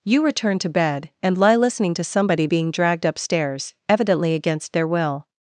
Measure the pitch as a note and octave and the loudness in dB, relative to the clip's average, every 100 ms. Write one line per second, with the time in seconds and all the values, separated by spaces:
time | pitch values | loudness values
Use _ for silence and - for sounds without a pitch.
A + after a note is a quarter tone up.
0 | G3 C4+ D#4 - G#3+ F#3+ F3 E3+ D#3+ C#3+ | 0 2 2 0 -2 -2 -2 0 0 -2
1 | D#3 _ F#3 F#3 G3+ A#3 B3 - F#3 E3+ | -8 _ -2 2 4 4 2 0 -2 -2
2 | E3+ G3 G3 E3 D#3 E3 D#3+ D#3+ F3 E3+ | -2 0 2 0 2 0 0 0 0 2
3 | E3+ - - E3 C#3+ C3+ - _ - G#3+ | -2 -2 -4 -2 -2 -6 -12 _ 0 2
4 | G3+ E3 E3 D#3+ E3+ D#3 - E3+ D#3+ E3+ | 2 2 2 0 0 -2 -2 -2 0 0
5 | D#3 C#3 - _ | 0 -4 -10 _